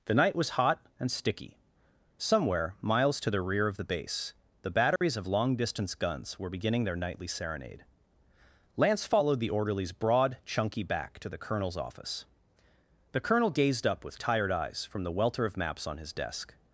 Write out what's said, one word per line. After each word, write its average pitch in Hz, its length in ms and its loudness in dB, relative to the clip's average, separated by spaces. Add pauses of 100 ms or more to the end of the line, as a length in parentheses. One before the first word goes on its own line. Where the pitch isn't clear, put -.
The 110 100 2
night 170 200 4
was - 220 0
hot 135 240 2 (180)
and 127 120 -2
sticky; - 480 -4 (580)
somewhere, 95 640 2
miles 123 380 2
to - 100 -2
the 101 120 2
rear 101 260 2
of 101 100 -2
the 98 60 -6
base, - 500 -4 (280)
the 95 100 -4
batteries 131 460 2
of 92 100 -4
long 113 300 2
distance 113 360 -2
guns 78 460 -4
were 95 100 -4
beginning 110 360 0
their 90 100 -2
nightly 87 320 -6
serenade. 71 560 -6 (920)
Lance 202 280 4
followed 147 360 4
the 110 80 0
orderly's 101 420 0
broad, 127 540 2
chunky 110 380 -2
back 85 360 -6
to - 80 -12
the 90 100 -8
colonel's 98 380 -4
office. - 480 -8 (880)
The 131 80 -2
colonel 226 300 2
gazed 139 360 2
up 101 200 0
with 73 120 -10
tired 104 360 0
eyes 73 320 -4
from 98 180 -6
the 85 80 -2
welter 113 320 0
of 104 140 -2
maps 80 280 -4
on 76 120 -6
his 78 160 -12
desk. - 420 -8 (180)